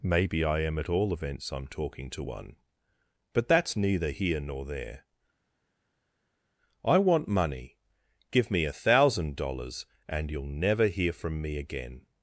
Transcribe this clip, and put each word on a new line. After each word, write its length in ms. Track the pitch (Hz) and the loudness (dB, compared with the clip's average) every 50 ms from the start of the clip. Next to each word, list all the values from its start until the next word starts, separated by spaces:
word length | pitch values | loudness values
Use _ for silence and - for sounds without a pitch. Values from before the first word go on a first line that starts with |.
| - | 2
"Maybe 400 | 92 87 87 95 90 - 80 78 | 2 2 4 2 2 0 0 2
I 180 | 76 76 78 | 2 2 0
am 180 | 80 78 78 78 | 0 0 -2 -2
at 100 | - - | -2 0
all 240 | 87 92 104 104 87 | 0 0 2 0 -2
events 400 | 80 - 71 69 - - - - | -2 -4 -6 -6 -8 -8 -8 -8
I'm 140 | 67 67 | -8 -8
talking 420 | 65 - - 76 69 - - 67 64 | -10 -6 -6 -6 -6 -6 -10 -12 -10
to 120 | - - | -8 -8
one. 340 | 71 64 55 50 50 50 - _ _ _ _ _ _ _ _ _ _ _ _ _ _ _ _ | -8 -8 -8 -10 -12 -14 -18 _ _ _ _ _ _ _ _ _ _ _ _ _ _ _ _
But 160 | 120 117 - | -2 2 4
that's 280 | 165 170 - - - | 2 2 2 0 -2
neither 340 | 110 98 98 98 87 82 76 | 0 2 2 2 2 0 -2
here 320 | 73 - 98 87 80 76 | -2 -2 0 0 0 0
nor 240 | 71 71 69 67 67 | -2 -6 -6 -8 -8
there. 420 | 69 73 67 60 57 53 - _ _ _ _ _ _ _ _ _ _ _ _ _ _ _ _ _ _ _ _ _ _ _ _ _ _ _ _ _ _ _ _ _ _ _ _ - | -8 -8 -8 -8 -8 -12 -14 _ _ _ _ _ _ _ _ _ _ _ _ _ _ _ _ _ _ _ _ _ _ _ _ _ _ _ _ _ _ _ _ _ _ _ _ 2
I 140 | - 151 185 | 4 4 4
want 300 | 202 185 170 156 147 - | 6 4 4 2 2 2
money. 500 | 101 95 87 76 69 64 64 - _ _ _ _ _ _ _ _ _ _ _ _ | 2 2 2 2 -2 -6 -10 -14 _ _ _ _ _ _ _ _ _ _ _ _
Give 200 | - 127 113 - | 2 2 2 4
me 140 | 104 87 78 | 0 0 0
a 80 | 73 | 0
thousand 640 | - - - 110 117 131 143 143 107 101 80 76 69 | -4 0 4 6 6 8 6 6 4 0 -2 -4 -4
dollars 500 | - 76 67 65 64 62 64 - - - _ _ _ _ - | -4 -4 -4 -4 -4 -6 -8 -10 -12 -14 _ _ _ _ -4
and 220 | 80 76 78 73 | -4 -4 -2 -2
you'll 220 | 76 71 67 71 | -4 -4 -4 -6
never 360 | 71 73 85 101 107 110 113 104 | -4 0 2 2 4 4 2 2
hear 240 | 90 98 90 85 | 2 0 0 0
from 280 | 80 - - 82 80 78 | 0 -2 -6 -4 -4 -4
me 160 | 78 76 76 | -4 -4 -4
again." 500 | 73 71 - 73 67 64 62 64 64 _ _ _ _ | -6 -6 -6 -8 -8 -8 -8 -12 -16 _ _ _ _